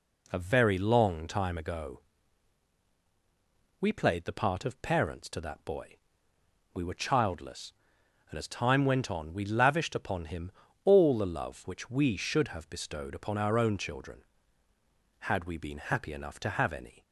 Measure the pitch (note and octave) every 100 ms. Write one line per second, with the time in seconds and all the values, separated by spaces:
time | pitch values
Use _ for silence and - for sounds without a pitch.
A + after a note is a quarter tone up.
0 | _ _ _ F#2 F2+ B2+ A2+ F#2 G#2 A#2+
1 | G#2 D#2+ E2 G#2+ F#2 E2+ D#2+ E2 C#2+ B1+
2 | _ _ _ _ _ _ _ _ _ _
3 | _ _ _ _ _ _ _ _ G3+ G#3+
4 | C#3 F2 F#2 - G#2+ F#2 B2+ - - E3
5 | F2 C2+ - F#2 D#2+ D2 - D2 - -
6 | _ _ _ _ _ _ _ F#2 F2 -
7 | - C3 G#2+ D#2+ C2+ B1 - _ _ _
8 | _ _ _ D#2 - - A#2+ C3+ C3+ C3
9 | B2 E2+ D#2+ F2+ G2+ A2 C3 D#3 - -
10 | - F#2 D#2+ E2+ F2+ - _ _ - G3
11 | D#3+ A#2 F#2+ D#2+ B1+ - - F#2 - B2
12 | D3 F#2+ - D#3 C3 E2 - - - D#2
13 | C#2 - - G#2 G#2 A#2 A2+ G2 - C#2
14 | - A#1 _ _ _ _ _ _ _ _
15 | _ _ - G2 E2+ E2 D2+ D2 - B2+
16 | - C#2+ D2 - A2 - A#2+ C#2+ A#1+ -
17 | _